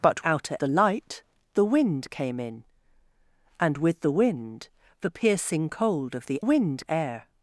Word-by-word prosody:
But - - +4
outer 160 -2 0
the 145 - -1
light 200 - +2 0.3
the 205 - +5
wind 210 - +2
came 130 -5 -5
in, 115 -1 -9 0.9
and 160 -5 +1
with 165 +2 +1
the 150 -3 +2
wind 125 - 0 0.3
the - - -2
piercing 175 -7 +1
cold 155 - -1
of 125 0 -8
the 135 0 -4
wind 220 - +1
air. 155 -8 -3
160 Hz, 155 wpm, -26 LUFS, 130-205 Hz, 0.9 s, the